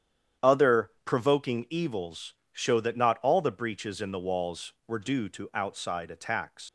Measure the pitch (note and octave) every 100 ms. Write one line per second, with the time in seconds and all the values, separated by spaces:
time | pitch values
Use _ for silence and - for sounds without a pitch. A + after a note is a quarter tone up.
0 | _ _ _ _ C3 C#3 C#3 A#2 A2 _
1 | - C3 C3 C#3+ C3+ A#2 A#2+ E3 E3+ G#2+
2 | E2+ D#2+ - _ _ - - A#2 A2+ A#2
3 | A#2+ A2+ B2+ F3+ C#3+ G2+ A#2 G#2 G#2+ F#2+
4 | G2+ F#2+ F2+ F#2 F2 E2+ - _ - A2+
5 | G#2 C#3 G2+ - G2 A2 G2 - - F2
6 | E2 E2 - A2 D#2+ - -